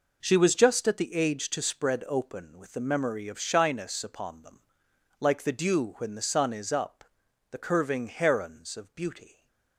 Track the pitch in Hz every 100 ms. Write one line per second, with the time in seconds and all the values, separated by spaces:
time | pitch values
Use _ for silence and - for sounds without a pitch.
0 | _ _ - 185 175 - 240 - 220 208
1 | 175 170 160 143 - - - - 139 127
2 | - 139 - 98 82 82 - 127 127 143
3 | 131 110 104 104 - 170 165 120 92 -
4 | - - 95 80 80 - _ _ _ _
5 | _ _ 143 143 147 123 175 180 110 -
6 | 113 104 - 156 131 107 104 147 - _
7 | - _ _ _ _ - - 170 139 131
8 | 117 - 170 120 85 80 82 113 101 -
9 | 170 - - _ _ _ _